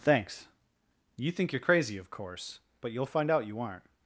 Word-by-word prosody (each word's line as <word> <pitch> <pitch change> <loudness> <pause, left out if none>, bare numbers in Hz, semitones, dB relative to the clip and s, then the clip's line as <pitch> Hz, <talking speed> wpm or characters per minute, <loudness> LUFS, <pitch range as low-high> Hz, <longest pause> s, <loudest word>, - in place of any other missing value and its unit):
Thanks. 145 -8 +3 0.7
You 135 +8 -1
think 175 -1 0
you're 135 - +1
crazy, 150 -4 +5
of 95 0 -13
course, 90 -3 -9 0.2
but 120 - -5
you'll 125 +4 -1
find 150 +3 +1
out 155 -7 +4
you 105 +2 -8
aren't. 105 -7 -6
125 Hz, 195 wpm, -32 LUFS, 105-155 Hz, 0.7 s, crazy